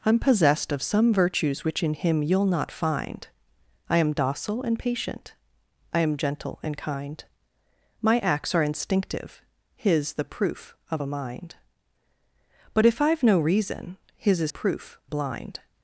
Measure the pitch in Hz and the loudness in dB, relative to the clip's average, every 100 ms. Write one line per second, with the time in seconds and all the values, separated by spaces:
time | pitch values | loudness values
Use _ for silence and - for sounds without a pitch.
0 | 214 226 - 214 156 151 - 143 - 208 | 4 4 4 6 4 4 -2 -4 0 2
1 | 233 196 180 - 147 139 160 - 160 156 | 4 4 2 2 -2 -2 -4 -2 -2 0
2 | 170 160 147 190 202 170 - - 160 147 | 0 0 2 2 2 0 -4 -4 -2 -2
3 | - - - _ _ _ _ _ _ 170 | -6 -10 -16 _ _ _ _ _ _ 2
4 | 151 147 135 139 - 220 233 226 247 240 | 2 2 0 -2 -6 -4 -2 -2 -2 -4
5 | - - - _ _ _ _ _ _ 165 | -6 -8 -14 _ _ _ _ _ _ 0
6 | 160 147 143 147 139 - - 147 - 139 | 0 0 -2 -4 -8 -6 -8 -6 -6 -6
7 | 143 151 - _ _ _ _ _ _ _ | -8 -12 -16 _ _ _ _ _ _ _
8 | 214 240 185 151 - 175 151 151 - 190 | 0 2 0 -2 0 0 0 -2 0 -2
9 | - - - - _ _ _ _ 208 160 | 0 -8 -8 -16 _ _ _ _ 2 2
10 | 147 - 139 - 196 - - _ _ 156 | 0 -6 -8 -2 -4 -4 -16 _ _ -6
11 | 143 143 131 123 165 - _ _ _ _ | -4 -4 -6 -8 -14 -18 _ _ _ _
12 | _ _ _ _ _ _ - - 226 226 | _ _ _ _ _ _ -2 4 4 4
13 | 294 320 233 185 151 202 208 - - 185 | 0 4 4 4 4 2 0 -8 -10 -14
14 | _ _ 214 175 156 - 208 - - - | _ _ 0 2 0 -2 -2 -2 -8 -20
15 | _ 147 139 - - - _ _ | _ -4 -4 -6 -10 -14 _ _